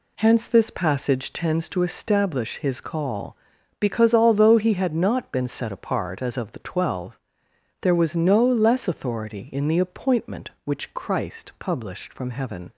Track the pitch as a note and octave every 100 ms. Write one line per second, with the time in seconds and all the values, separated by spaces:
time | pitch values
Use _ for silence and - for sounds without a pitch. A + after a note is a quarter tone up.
0 | _ - A3 A3+ - A#3 G#3+ - E3+ C#3
1 | - C3 - - E3+ D#3+ D#3+ F#3 F3 -
2 | - G3+ G3 C#3 A2+ - C#3+ B2 - D#3+
3 | C#3+ G#2 F#2+ - _ _ _ _ G#3 -
4 | A3+ A3+ A#3 G#3 G#3+ A3+ G#3+ F#3 F#3 D#3
5 | F#3 B3 - B2+ B2+ - A2+ G2 - B2
6 | F2+ F#2 B2 B2 A2 - - F3+ E3+ F#2
7 | F2+ - _ _ _ _ _ _ F#3 F3
8 | E3 E3+ E3+ G3+ B3 A#3+ G#3+ B3+ - -
9 | C3 A2+ G#2+ G#2 B2 C#3 D3 E3 F#3 -
10 | - B3 - - - _ - C#3+ - -
11 | - F3+ G2+ - - _ - D3 A2 -
12 | - - B2+ A#2+ B2+ F#2 F2